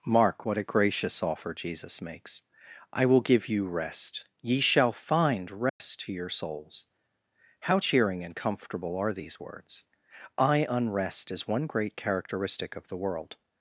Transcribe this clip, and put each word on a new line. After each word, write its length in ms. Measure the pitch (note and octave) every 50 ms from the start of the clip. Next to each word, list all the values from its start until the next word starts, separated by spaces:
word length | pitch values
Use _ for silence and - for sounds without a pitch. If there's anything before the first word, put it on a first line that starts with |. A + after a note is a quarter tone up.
| _
Mark 420 | - A2+ A#2 A2+ F#2+ - - -
what 100 | A2 G#2
a 80 | G#2+ G2+
gracious 580 | - - A2 G#2 G#2 - - - A2+ - -
offer 320 | F#2+ E2+ D#2 - - E2+ D#2+
Jesus 460 | - - F2 E2+ D#2+ - F2 - -
makes." 420 | - E2 D#2+ E2 _ - - - _ _ _ _ - - - - - _ -
I 100 | - C3
will 160 | B2+ B2+ C3
give 300 | A2+ - B2+ A2+ - -
you 180 | G#2+ G2+ G2 F#2
rest. 640 | F2 E2+ D#2+ D2 - - - - - - - _ _ _
Ye 220 | - A#2 B2 D3
shall 320 | - - - D3+ B2+ A#2+ A2
find 560 | - - - D#3 E3 E3 D3 B2 F#2+ F2+ -
rest 500 | G2 G2+ A#2+ C3 _ _ - - - -
to 120 | - -
your 180 | G2 F2 F2+ F2+
souls." 580 | - - - E2 D#2 D2+ D#2 - - - - _ _ _ _ _ _ _ _ _ _ _ _ _ _ _
How 180 | - - F#3
cheering 460 | G3 - - - C3 A2+ G2+ F#2 F2+
and 120 | F2 F2 F2+
comfortable 600 | - - A2+ G2+ - - - - F2+ F2 E2+ F2
are 200 | F#2 G2 A2 G2
these 240 | F#2 D#2+ D#2+ - -
words 460 | - - D#2+ - _ - - - - _ _ _ _ _ - - - - _
I 300 | - C3 C#3 D3 D3 D3+ -
Unrest 600 | A#2+ B2 A#2+ A2+ G2 G2 F#2+ F2+ - - - -
is 160 | F#2+ F2+ -
one 180 | - G#2+ A#2+ D#3
great 320 | D#3 - A2+ G#2+ G#2+ _
characteristic 800 | - - A2 G2 F#2 - - - F#2+ G2 F#2+ - - F2+ - -
of 120 | F2+ - -
the 80 | G2
world. 400 | F2+ F#2+ G2 F2+ E2 D#2 _ - _ _ _ _ _